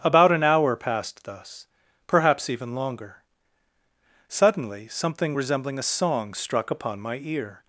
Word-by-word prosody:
About 165 +2 +8
an 170 -2 +3
hour 150 -4 +4
passed 115 -5 -6
thus, - - -15 0.4
perhaps 160 -6 +3
even 120 -1 -6
longer. 120 -6 -7 1.1
Suddenly 120 - +1
something 165 +3 -3
resembling 140 0 -3
a - - -5
song 120 - -1
struck - - -3
upon 100 -1 -6
my 115 +2 -6
ear. 140 -9 -7
135 Hz, 135 wpm, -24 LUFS, 115-160 Hz, 1.1 s, About